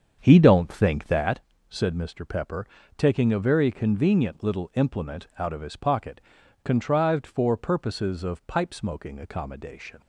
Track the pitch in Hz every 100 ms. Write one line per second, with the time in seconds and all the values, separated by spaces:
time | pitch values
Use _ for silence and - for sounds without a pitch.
0 | _ _ - 175 151 92 85 - 92 78
1 | - 80 76 - _ _ _ - 95 85
2 | 82 - 87 87 82 90 - - _ -
3 | 147 139 117 107 110 160 139 - 110 101
4 | 160 202 110 - 104 95 87 - 135 101
5 | 76 76 - - 87 78 76 - 143 127
6 | - - _ _ _ _ - 123 - 147
7 | 160 160 - - 120 113 - 180 113 -
8 | 98 90 90 87 - - 175 - 101 76
9 | 76 69 - - 69 69 - - - -